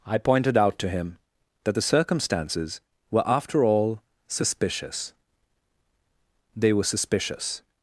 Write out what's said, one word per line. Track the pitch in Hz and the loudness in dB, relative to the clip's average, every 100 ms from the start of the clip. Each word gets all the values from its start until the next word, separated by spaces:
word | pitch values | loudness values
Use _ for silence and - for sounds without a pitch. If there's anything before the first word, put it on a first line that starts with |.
I | - 110 | -2 0
pointed | - 131 131 117 | 4 2 4 4
out | 101 - | 4 2
to | 95 | -4
him | 90 87 87 _ _ _ _ | -4 -4 -10 _ _ _ _
that | - | -2
the | 104 | -2
circumstances | - 143 165 170 - 90 78 85 80 - _ _ _ | 2 2 2 -2 0 -2 -2 -6 -6 -10 _ _ _
were | 110 - | -2 0
after | 131 - 156 | -2 0 2
all | 117 107 107 110 _ _ _ | 4 2 0 -4 _ _ _
suspicious | - - - 95 - - - - _ _ _ _ _ _ _ _ _ _ _ _ _ _ 110 | -4 -4 -2 -2 -4 -8 -10 -12 _ _ _ _ _ _ _ _ _ _ _ _ _ _ 0
they | 110 | 2
were | 104 | 4
suspicious. | 92 107 - 101 - - - - _ _ | 0 -4 -2 -2 -2 -8 -10 -10 _ _